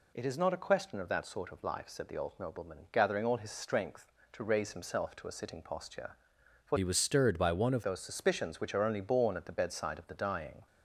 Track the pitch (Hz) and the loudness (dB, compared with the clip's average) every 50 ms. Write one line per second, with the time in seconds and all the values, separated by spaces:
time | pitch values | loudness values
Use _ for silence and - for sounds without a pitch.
0 | _ _ _ - 120 135 123 139 180 185 180 180 - - 202 180 - - - 101 | _ _ _ -4 -2 -2 0 4 4 4 2 2 4 4 4 4 4 -4 -6 -6
1 | 90 92 98 85 - - - 104 90 - 90 - - 92 - - - - - - | 0 0 0 0 0 -2 -6 -6 -6 -6 -10 -6 -4 -4 -4 -4 -6 -12 -10 -10
2 | 80 - 82 78 71 73 - - 98 82 80 87 85 82 78 73 78 - - - | -10 -6 -4 -4 -4 -6 -6 -8 -10 -8 -8 -8 -10 -10 -14 -16 -16 0 4 4
3 | 104 98 101 101 110 117 123 117 107 107 - - - - 135 113 95 78 - - | 6 6 4 0 2 0 0 0 -2 -10 -10 -10 -4 0 0 0 0 -2 -8 -16
4 | - _ _ _ - _ - - 110 101 110 107 104 - - 90 87 - - 101 | -20 _ _ _ -20 _ -12 -10 0 2 2 2 2 -2 -6 -10 -8 -4 -2 -2
5 | 87 - - - - 90 - - - - - 82 80 - 73 - - - - - | -2 -2 -6 -10 -12 -10 -8 -8 -10 -8 -10 -12 -8 -8 -8 -8 -8 -12 -14 -12
6 | - - - _ _ _ _ _ _ _ _ _ _ - 147 131 95 90 92 - | -12 -12 -14 _ _ _ _ _ _ _ _ _ _ 0 0 2 2 2 2 2
7 | - - - 139 135 117 87 82 90 85 87 90 113 127 135 120 - 101 92 - | 2 4 4 6 6 6 4 4 2 2 4 4 2 2 2 0 0 -2 -4 -4
8 | - - - - - 190 180 - - 85 78 - 107 98 - 98 104 110 110 101 | -6 -10 -10 2 2 2 2 2 -4 -6 -4 -6 -6 -2 2 2 2 2 2 -2
9 | 95 101 127 127 120 107 92 87 - - 87 - 92 87 - - - 80 76 - | 0 2 2 4 4 2 2 -2 -6 -6 -2 -2 -2 -2 -2 -4 -4 -4 -6 -6
10 | - - 90 - 104 101 95 87 78 67 - - - _ _ _ | -10 -14 -6 -4 -2 -2 -2 -4 -6 -10 -14 -18 -20 _ _ _